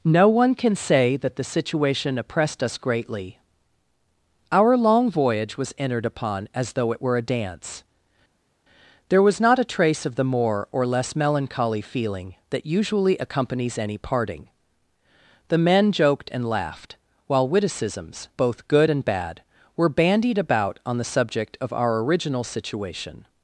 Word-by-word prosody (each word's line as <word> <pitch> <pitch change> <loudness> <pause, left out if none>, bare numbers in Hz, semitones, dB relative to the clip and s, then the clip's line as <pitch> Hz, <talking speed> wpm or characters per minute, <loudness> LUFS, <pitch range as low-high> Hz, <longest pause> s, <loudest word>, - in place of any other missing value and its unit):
No 170 +5 +7
one 245 +4 +5
can 235 -4 +1
say 130 -7 +3
that 130 -2 -5
the 135 - -5
situation 145 -2 -1
oppressed 150 +4 -2
us 120 - -3
greatly. 115 -6 -5 1.1
Our 210 +8 +6
long 235 0 +4
voyage 115 - -1
was 135 -3 -6
entered 120 -4 -3
upon 105 -3 -6
as 130 -3 -4
though 120 -4 -1
it 115 - -8
were 125 -1 +1
a 115 -1 -4
dance; 110 -9 -6 1.3
there 190 +1 +6
was 200 -2 +4
not 240 +3 +6
a 245 - -1
trace 160 -5 +2
of 145 -6 -5
the 135 - 0
more 120 -5 -1
or 125 -1 -1
less 125 +4 -2
melancholy 135 -7 -1
feeling 100 -6 -7
that 135 +1 -5
usually 190 +2 +1
accompanies 125 -3 -4
any 105 -2 -5
parting. - - -4 1.0
The 165 - +3
men 195 +5 +5
joked 145 -6 +1
and 120 -2 -4
laughed, 110 -1 -6 0.3
while 130 -2 +2
witticisms, 155 - -3
both 120 -3 -2
good 150 +1 +5
and 140 -4 0
bad, 85 -3 -4 0.3
were 170 0 +3
bandied 205 - +2
about 110 - 0
on 125 -1 -3
the 120 - -3
subject 115 -4 -2
of 130 - -6
our 115 -2 0
original 145 -2 -1
situation. 100 - -8
130 Hz, 155 wpm, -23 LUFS, 115-170 Hz, 1.3 s, No